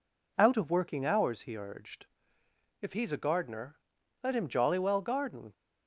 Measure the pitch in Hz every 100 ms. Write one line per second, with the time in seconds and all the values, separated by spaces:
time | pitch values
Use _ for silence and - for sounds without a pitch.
0 | _ _ _ - 220 240 147 175 175 143
1 | 135 208 131 113 - 110 101 - 104 -
2 | - _ _ _ _ _ _ _ - 202
3 | 226 143 147 175 131 110 131 - _ _
4 | _ _ 254 254 156 127 127 185 185 202
5 | 190 269 277 131 113 - _ _